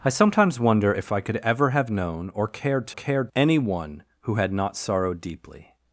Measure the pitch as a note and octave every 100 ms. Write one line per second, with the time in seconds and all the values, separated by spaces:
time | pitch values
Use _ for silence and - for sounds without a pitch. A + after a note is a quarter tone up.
0 | C3+ - G#3+ G#3 G3 B2 A#2 G#2+ G2+ G2
1 | - G2+ - A2 A2+ A#2+ C#3+ C#3+ A#2+ G2+
2 | F2 E2 F#2 - G#2 - C#3+ C3+ A#2 -
3 | - C#3 A#2 B2+ D3 D#3 A#2 F2 D#2 D2
4 | _ _ - G#2 F#2+ G2 G2+ - - F#2+
5 | F#2 F2 F2 E2 - F2+ - _ _